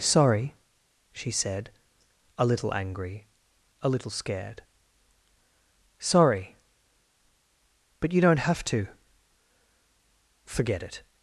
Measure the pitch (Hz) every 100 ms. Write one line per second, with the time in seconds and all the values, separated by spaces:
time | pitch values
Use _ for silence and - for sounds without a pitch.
0 | - 165 139 107 139 - _ _ _ _
1 | _ - 120 - 104 98 107 _ _ _
2 | _ _ _ - 123 120 107 98 95 95
3 | 92 101 _ _ _ _ _ _ 139 131
4 | 110 - - 95 101 110 _ _ _ _
5 | _ _ _ _ _ _ _ _ _ _
6 | - 180 156 98 95 - _ _ _ _
7 | _ _ _ _ _ _ _ _ _ _
8 | 156 180 175 156 160 170 - 117 98 -
9 | _ _ _ _ _ _ _ _ _ _
10 | _ _ _ _ - - 120 92 92 -
11 | _ _